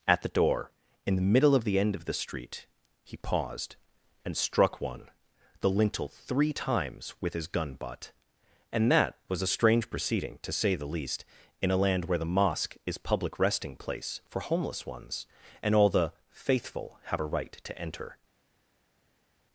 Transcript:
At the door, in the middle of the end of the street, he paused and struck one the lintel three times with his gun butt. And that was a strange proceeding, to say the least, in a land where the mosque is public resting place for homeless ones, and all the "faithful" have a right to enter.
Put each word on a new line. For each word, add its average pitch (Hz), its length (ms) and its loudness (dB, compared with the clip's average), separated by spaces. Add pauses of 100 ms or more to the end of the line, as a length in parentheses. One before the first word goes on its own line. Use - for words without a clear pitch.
At 90 160 6
the 98 60 -2
door, 76 420 2 (340)
in 95 100 2
the 92 60 2
middle 127 340 6
of 120 80 2
the 101 140 0
end 101 180 2
of 85 100 -12
the 78 80 -4
street, - 520 -8 (380)
he - 140 -14
paused 64 580 -4 (500)
and 87 120 -4
struck - 420 4
one 60 260 -6 (560)
the 98 80 2
lintel 98 380 0
three 143 440 -2
times 78 720 -4
with 87 140 -2
his 82 100 -2
gun 76 300 -4
butt. - 380 -10 (580)
And 113 200 4
that 120 260 2 (120)
was 92 140 -2
a 92 40 0
strange 113 440 4
proceeding, - 500 -4
to - 100 -8
say 98 220 0
the 73 140 -4
least, 73 360 -6 (380)
in 92 80 0
a 95 80 4
land 92 280 2
where 87 120 0
the 80 80 -2
mosque 90 520 0 (100)
is 87 100 -6
public 95 400 -2
resting 92 380 0
place - 520 -8
for - 120 -6
homeless - 480 -4
ones, - 400 -10 (340)
and 107 140 2
all 104 140 8
the 87 240 2 (180)
"faithful" - 760 -4
have 85 160 -2
a 78 60 0
right 76 260 -4 (120)
to - 140 -10
enter. 78 420 -8 (1400)